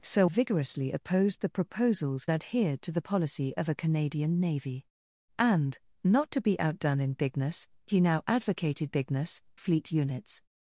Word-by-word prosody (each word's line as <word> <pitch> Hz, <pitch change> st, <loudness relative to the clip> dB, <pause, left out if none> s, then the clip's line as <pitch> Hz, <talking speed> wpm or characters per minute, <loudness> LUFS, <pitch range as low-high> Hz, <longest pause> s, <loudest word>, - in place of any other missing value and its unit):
Sir 195 Hz, -2 st, +6 dB
Vigorously 160 Hz, -, +1 dB
opposed 190 Hz, +2 st, +1 dB
the 200 Hz, -, 0 dB
proposals 175 Hz, -, 0 dB
adhered 160 Hz, -, 0 dB
to 170 Hz, -, -4 dB
the 170 Hz, 0 st, -1 dB
policy 150 Hz, -9 st, -1 dB
of 165 Hz, -, -2 dB
a 155 Hz, -, 0 dB
Canadian 155 Hz, 0 st, 0 dB
navy. 140 Hz, -6 st, -2 dB, 0.5 s
And, 165 Hz, -, +3 dB, 0.2 s
not 260 Hz, +11 st, +4 dB
to 270 Hz, -, 0 dB
be 205 Hz, -4 st, +1 dB
outdone 155 Hz, -3 st, 0 dB
in 135 Hz, 0 st, 0 dB
bigness, 140 Hz, +2 st, -2 dB, 0.2 s
he 195 Hz, -3 st, +4 dB
now 160 Hz, -3 st, +4 dB
advocated 175 Hz, -, -1 dB
bigness 140 Hz, +2 st, -2 dB
fleet 165 Hz, -5 st, -1 dB
units. 140 Hz, -5 st, -2 dB
160 Hz, 145 wpm, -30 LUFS, 140-190 Hz, 0.5 s, Sir